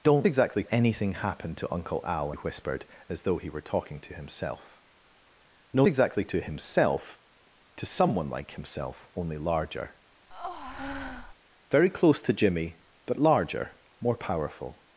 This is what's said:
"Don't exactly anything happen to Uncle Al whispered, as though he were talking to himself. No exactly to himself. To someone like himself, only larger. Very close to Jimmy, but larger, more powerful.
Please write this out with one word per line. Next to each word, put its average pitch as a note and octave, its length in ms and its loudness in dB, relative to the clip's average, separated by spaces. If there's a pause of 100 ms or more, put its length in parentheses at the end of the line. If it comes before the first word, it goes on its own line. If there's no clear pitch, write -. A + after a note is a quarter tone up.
"Don't C#3+ 240 6
exactly C3 460 4
anything A2 440 2
happen F2 400 -6
to - 200 -4
Uncle E2+ 300 -4
Al D2+ 280 -2
whispered, D2 540 -6 (220)
as F2 140 -6
though F2 160 0
he E2 100 -8
were D2+ 120 -8
talking D2+ 400 -6
to - 160 -14
himself. - 680 -6 (920)
No C3+ 140 4
exactly B2+ 400 2
to - 140 -2
himself. D#2+ 800 0 (560)
To - 100 -8
someone G2 440 2
like B1+ 220 -8
himself, - 680 -6
only E2 200 -4
larger. D#2 600 -4 (1700)
Very E3+ 200 6
close D#3+ 320 6
to - 100 2
Jimmy, F2 460 2 (280)
but - 120 -2
larger, B2 580 2 (240)
more A#2 160 0
powerful. D2 680 -6 (140)